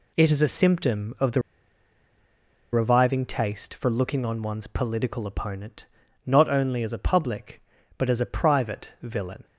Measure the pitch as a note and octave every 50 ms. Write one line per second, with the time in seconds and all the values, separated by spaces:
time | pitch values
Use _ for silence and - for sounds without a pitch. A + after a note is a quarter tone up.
0 | _ _ _ - D#3+ D3 D3+ C#3 D3+ C3+ - - F#3 F3+ F3+ F3 - C3+ G#2+ G#2
1 | G#2 G#2+ B2 _ C#3+ B2 A#2 D#3+ - _ _ _ _ _ _ _ _ _ _ _
2 | _ _ _ _ _ _ _ _ _ _ _ _ _ _ - A#2 A2+ A2 A#2+ B2
3 | B2+ B2 C3+ C3 B2+ - - - A2+ G#2 G#2 - - - - - - B2+ A2+ A#2
4 | C3 - - C3+ B2 A2+ A2+ A2+ A2 G#2+ G#2+ G#2+ G#2 - _ - C3+ A#2 A2+ A2+
5 | A2+ A2+ - A2 G#2 G2+ G#2 - - G#2+ G2 F#2+ G2+ A2 _ - - _ _ _
6 | _ _ _ _ _ B2 C3 C#3 D#3 - C#3+ C3+ C3+ C3 B2+ B2 A#2 G#2+ A2+ G#2+
7 | - - - F3+ D#3 C3 G#2+ G#2 - - - _ _ _ _ _ _ _ _ _
8 | C3 A#2+ B2 A2 A#2+ - - - - D#3+ D3 C3+ B2 G#2 G2 - - - - _
9 | - A#2+ A2 A2 F#2+ F2+ F#2 - - _ _